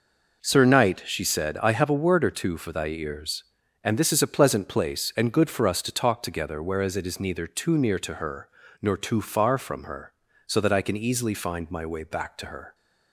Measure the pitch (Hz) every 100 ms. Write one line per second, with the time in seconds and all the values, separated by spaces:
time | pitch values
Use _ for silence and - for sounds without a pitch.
0 | _ _ _ _ - 143 127 139 104 87
1 | - - 92 - 78 76 110 110 147 143
2 | 165 180 135 - 95 82 - 80 78 80
3 | 76 73 78 - _ _ _ _ 107 110
4 | 160 156 147 - 143 107 90 113 80 71
5 | - - 117 156 160 - 104 87 - -
6 | 123 110 - 85 78 76 82 95 98 95
7 | 90 - 95 87 85 - - 160 120 92
8 | - 78 80 69 - _ - _ 104 92
9 | - 113 - 110 110 131 - 67 71 69
10 | - _ _ _ - 110 98 98 95 104
11 | 117 123 117 101 90 85 82 85 80 80
12 | 78 85 73 - 80 73 67 _ _ _
13 | _